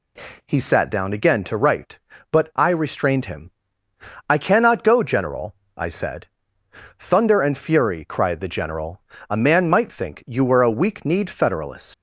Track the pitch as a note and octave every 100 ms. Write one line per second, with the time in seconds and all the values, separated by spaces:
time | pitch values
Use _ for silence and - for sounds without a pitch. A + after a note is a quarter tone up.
0 | _ - - - _ C#3+ - B2 C#2+ G2+
1 | F#2+ G#2+ E3+ A#2+ F#2+ A2 C#3+ F2 - -
2 | _ - _ D#3+ D3+ - D#3+ E3+ D3 -
3 | C#3+ C3+ B2+ D2+ D#2+ _ _ _ _ _
4 | - - - D3 - G#3 A#3 A#3+ G#3+ A#3+
5 | D3+ A2 E2 C2+ F2 _ _ - E2+ -
6 | D2+ D2 - _ _ _ _ - - _
7 | - F#3 A3+ G3+ C#3+ C#3 - D#3 A#2 E2
8 | D#2 - F#2+ E2 F2+ G#2+ D#2+ D#2+ D#2 F#2+
9 | _ - - G#2+ C3 E3+ E3+ F#3 A#3+ -
10 | E2+ - - A#2+ C3 B2+ B2 A2 G3+ -
11 | C#3 F#3 G3 - C3 E2+ D2 C2 - -